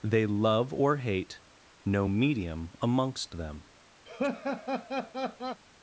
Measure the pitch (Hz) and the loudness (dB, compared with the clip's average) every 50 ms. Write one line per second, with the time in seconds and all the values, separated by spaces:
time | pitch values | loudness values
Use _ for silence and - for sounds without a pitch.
0 | - 110 113 110 110 104 104 101 110 110 110 110 123 135 139 135 139 143 147 143 | 2 4 4 4 4 4 2 2 4 4 4 4 2 0 0 2 4 4 2 2
1 | 123 117 98 95 - - - - - - - - - - - - - 101 98 101 | 0 0 0 0 -2 -4 -12 -20 -20 -20 -20 -20 -20 -20 -20 -6 -2 0 2 2
2 | 98 98 98 107 131 147 147 110 90 82 80 80 82 85 - - - 120 123 131 | 2 2 2 4 4 2 2 0 -2 -4 -4 -6 -8 -8 -6 -2 0 2 2 2
3 | 131 131 123 - - - - 85 82 78 73 76 - - - - - - - - | 2 0 -2 -6 -10 -8 -8 -8 -8 -8 -8 -12 -16 -20 -20 -20 -20 -20 -20 -20
4 | - - - - 269 285 277 - - 277 262 - - - 269 - - - 262 269 | -20 -18 -6 -4 -4 -4 -4 -4 -6 -6 -6 -6 -6 -6 -6 -6 -6 -6 -6 -6
5 | 247 - - 262 262 - - - 240 254 - - - - - - | -6 -8 -8 -6 -6 -6 -8 -8 -8 -8 -8 -10 -14 -20 -20 -20